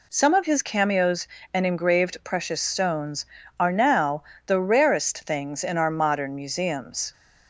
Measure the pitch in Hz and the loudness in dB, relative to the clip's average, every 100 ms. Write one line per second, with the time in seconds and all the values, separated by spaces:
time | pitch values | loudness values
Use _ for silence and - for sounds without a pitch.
0 | _ - 285 381 349 294 - 214 202 196 | _ 2 4 4 2 -2 0 0 2 4
1 | 180 175 - - - 185 185 175 175 175 | 2 0 -6 -16 -6 -2 0 0 2 2
2 | 180 - - 180 - 160 - - 185 156 | 2 -4 -6 -6 -4 -4 -4 -2 -2 -2
3 | 147 147 - - - - 175 180 269 226 | -4 -8 -12 -20 -20 -2 0 2 4 4
4 | 147 147 - - - 190 185 233 302 170 | 2 -2 -8 -20 0 0 4 4 4 2
5 | - - - 151 143 143 - 170 160 160 | -2 -8 -6 -6 -4 -6 -4 0 0 2
6 | 156 143 139 139 143 175 180 143 117 120 | 0 0 -4 -8 -8 -4 -4 -4 -8 -10
7 | - _ _ _ | -10 _ _ _